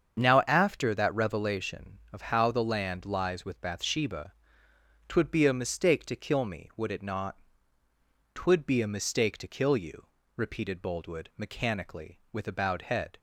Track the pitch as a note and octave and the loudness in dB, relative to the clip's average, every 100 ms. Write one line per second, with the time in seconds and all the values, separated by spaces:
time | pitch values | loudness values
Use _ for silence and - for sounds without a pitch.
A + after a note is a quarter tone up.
0 | _ - B2+ C3+ - D3+ G3+ - A#2+ G#2 | _ 2 6 6 8 4 4 2 0 2
1 | G#2 G2 A2 A2 G#2 G2 - - F#2 G2 | 2 2 0 2 0 -2 -4 -8 -14 -20
2 | - G#2+ - A#2 A#2 A#2+ A2+ G#2+ F#2+ F#2 | -16 -14 0 4 4 2 0 0 -2 -4
3 | F#2+ F#2+ F#2 F2+ G2 F2 F2+ E2+ - D#3 | -2 -2 -2 -4 -8 -8 -8 -4 -2 -2
4 | C#3 E2 E2 _ _ _ _ _ _ _ | -2 -6 -10 _ _ _ _ _ _ _
5 | - F3+ D#3 E3 C#3+ B2+ A#2+ - F#3 C#3+ | 0 2 2 4 4 4 -4 0 2 2
6 | - B2 - C#3+ A2+ D#2+ E2+ - A2 G2 | 0 -10 0 0 0 -8 -12 -6 -6 -4
7 | G2 F#2+ G2 - _ _ _ _ _ _ | -4 -6 -6 -10 _ _ _ _ _ _
8 | _ _ _ - - F3+ C#3+ B2+ G#2+ G2+ | _ _ _ -4 2 2 4 2 2 -4
9 | - - A2 - - - C#3 C3 D#2+ - | -2 0 0 0 -14 -2 2 2 0 -14
10 | - _ _ - A2+ - G2 F2+ F#2+ E2+ | -20 _ _ -6 -6 -4 -6 -4 -4 -6
11 | E2+ E2 D#2+ - G#2 - - G2+ F2 - | -6 -12 -12 -12 -12 -4 -2 -2 -6 -12
12 | D#2+ - _ G#2 G#2 G2 G2 F2+ - A2+ | -14 -18 _ -8 -6 -2 -2 -2 -4 -4
13 | D#2 - | -4 -10